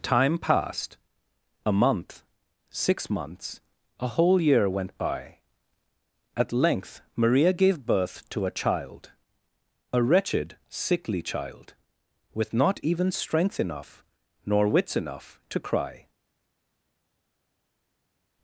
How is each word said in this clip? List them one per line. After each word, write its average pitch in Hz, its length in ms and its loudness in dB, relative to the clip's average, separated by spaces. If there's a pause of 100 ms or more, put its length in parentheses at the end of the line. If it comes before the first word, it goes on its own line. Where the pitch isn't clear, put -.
Time 131 360 2
passed, - 600 -2 (680)
a 107 60 4
month, 104 520 0 (460)
six - 400 -4
months, 85 520 -6 (380)
a 127 80 -4
whole 175 340 2
year 131 280 4
went 95 280 -4
by. 69 400 -6 (960)
At - 160 0
length 123 500 -2 (140)
Maria 131 380 4
gave 175 320 0
birth 98 440 0
to 101 160 -2
a 92 60 -2
child, - 600 -4 (840)
a 123 80 4
wretched, 120 560 2 (100)
sickly - 540 -4
child, - 540 -8 (580)
with 110 200 -4
not 139 280 2
even 170 300 0
strength - 480 -2
enough 82 440 -6 (420)
nor 104 220 2
wits 131 300 0
enough 76 420 -8 (100)
to - 100 -4
cry. 69 480 -4 (2250)